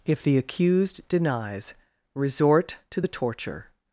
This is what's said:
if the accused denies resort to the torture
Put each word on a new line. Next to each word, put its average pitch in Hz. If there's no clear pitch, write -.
if 156
the 139
accused 180
denies 117
resort 147
to -
the 170
torture -